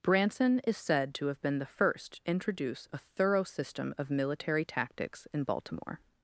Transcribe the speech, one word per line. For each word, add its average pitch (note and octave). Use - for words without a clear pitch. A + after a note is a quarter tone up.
Branson G#3
is -
said C#3+
to C#3+
have C#3+
been C#3+
the C#3
first -
introduce E3+
a D3
thorough G3
system C3+
of C#3
military C#3+
tactics -
in D3
Baltimore. -